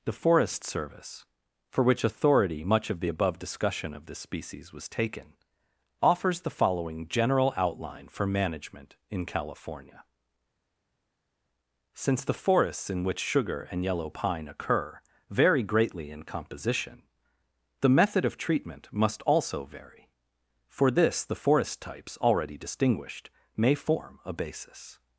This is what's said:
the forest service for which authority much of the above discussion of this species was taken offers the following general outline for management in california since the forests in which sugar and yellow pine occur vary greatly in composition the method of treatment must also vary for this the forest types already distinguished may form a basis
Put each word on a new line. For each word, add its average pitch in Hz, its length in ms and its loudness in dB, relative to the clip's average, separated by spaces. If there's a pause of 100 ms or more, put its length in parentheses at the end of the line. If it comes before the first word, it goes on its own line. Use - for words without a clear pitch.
the 113 80 -2
forest 160 520 2
service - 600 -10 (440)
for - 140 2
which 123 200 4
authority 107 600 2
much 107 280 2
of 87 120 -2
the 87 80 0
above 90 320 0
discussion - 560 -4
of 73 100 -16
this - 140 -12
species - 520 -10
was 73 160 -14
taken - 460 -6 (720)
offers 175 380 2
the - 100 -4
following 82 560 0
general 131 480 2
outline 80 520 -4
for 101 200 -2
management 85 680 -4 (140)
in 92 160 -4
california 73 800 -8 (1900)
since - 320 -2
the - 100 -2
forests 135 540 0
in 92 140 -2
which - 260 -2
sugar 92 420 -2
and 90 100 -2
yellow 87 280 -2
pine 82 360 -4
occur 76 540 -4 (300)
vary 139 320 4
greatly 98 500 0
in 76 120 -12
composition 76 800 -6 (760)
the 131 160 6
method 170 300 4
of 110 100 0
treatment - 560 -4
must 107 300 0
also 143 420 0
vary 69 460 -18 (580)
for 135 240 2
this 156 320 2
the - 180 -6
forest 143 380 2
types - 380 -12
already 80 400 2
distinguished - 720 -2 (260)
may 120 180 4
form 69 520 -2
a 90 80 -6
basis - 680 -10 (200)